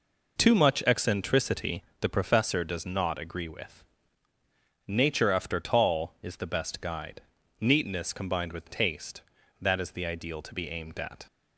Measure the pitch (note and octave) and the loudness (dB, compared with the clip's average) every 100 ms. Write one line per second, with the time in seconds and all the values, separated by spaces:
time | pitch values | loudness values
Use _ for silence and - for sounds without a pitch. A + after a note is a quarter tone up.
0 | _ _ _ - A3+ A3 D3 - - A#2+ | _ _ _ 4 6 8 6 6 2 2
1 | - G2+ - C3 - - F#2 E2+ _ _ | 2 0 4 2 2 -4 -2 -6 _ _
2 | G#2 - F#2 A2+ - F#2 E2 E2 - F#2+ | -2 0 4 2 4 -2 -2 -6 -4 -2
3 | F2 D#2 E2 F2+ E2+ - - - _ _ | -2 -2 -6 -6 -8 -10 -14 -18 _ _
4 | _ _ _ _ _ _ _ _ - G#2 | _ _ _ _ _ _ _ _ -4 0
5 | C#3+ - G#2+ F#2 - F2 - A#2+ G2+ D#2+ | 0 2 2 2 0 -4 2 4 4 2
6 | D#2+ _ G2 - E2+ E2+ D#2+ - F2 D#2+ | -4 _ -12 -8 -4 -4 -4 -8 -8 -8
7 | D#2 - _ _ _ _ A2+ D3+ G#2 F#2+ | -10 -16 _ _ _ _ 2 2 2 -6
8 | E2 - F#2 F#2 E2+ E2 - - G2+ D2 | -6 -6 -4 -2 -4 -8 -12 -2 -2 -2
9 | - - _ _ _ _ F#2+ F#2 F2+ - | -14 -16 _ _ _ _ -2 0 -2 -4
10 | F2 E2 E2 D#2 - F2+ E2+ E2 D#2+ - | -6 -6 -8 -10 -8 -8 -8 -8 -10 -10
11 | D#2 - - _ _ | -10 -12 -20 _ _